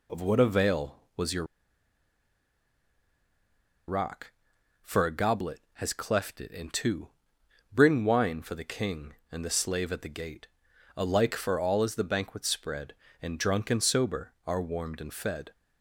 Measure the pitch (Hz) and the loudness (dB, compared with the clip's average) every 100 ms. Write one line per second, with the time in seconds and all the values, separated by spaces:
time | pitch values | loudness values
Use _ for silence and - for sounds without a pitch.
0 | _ 82 90 110 123 98 101 82 71 - | _ -4 2 6 6 6 4 2 -2 -10
1 | _ - 85 90 82 _ _ _ _ _ | _ -4 -2 -2 -6 _ _ _ _ _
2 | _ _ _ _ _ _ _ _ _ _ | _ _ _ _ _ _ _ _ _ _
3 | _ _ _ _ _ _ _ _ - 95 | _ _ _ _ _ _ _ _ -4 -2
4 | 95 - - _ _ _ _ _ - 101 | -2 -6 -18 _ _ _ _ _ 0 2
5 | 85 80 104 110 85 71 _ - 92 - | 2 2 0 0 -4 -8 _ -8 -6 -6
6 | - 104 - - - - 82 - 120 85 | 0 0 0 -12 -14 -10 -8 -2 -2 -2
7 | 78 _ _ _ _ _ _ 104 147 143 | -8 _ _ _ _ _ _ 6 6 6
8 | 107 117 104 80 - 82 80 - 101 80 | 4 4 2 -2 -8 -10 -10 -4 -4 -4
9 | 73 - _ 82 82 - - 90 87 87 | -10 -18 _ -8 -2 -2 0 -2 -2 -4
10 | 82 76 82 73 - _ _ _ - - | -8 -10 -10 -12 -20 _ _ _ -16 -4
11 | 92 98 117 - - 90 90 101 113 - | 2 4 4 0 0 2 2 2 2 0
12 | 90 98 98 104 - - 80 73 73 - | 0 0 -2 -6 -4 -4 -4 -8 -8 -18
13 | - _ 85 82 98 98 - 117 - 127 | -20 _ -8 -2 2 0 0 0 2 2
14 | 127 73 - _ - 90 85 85 82 78 | 0 -2 -8 _ -4 -2 -2 -4 -4 -8
15 | 78 - 107 80 73 _ _ _ | -10 -6 -6 -6 -10 _ _ _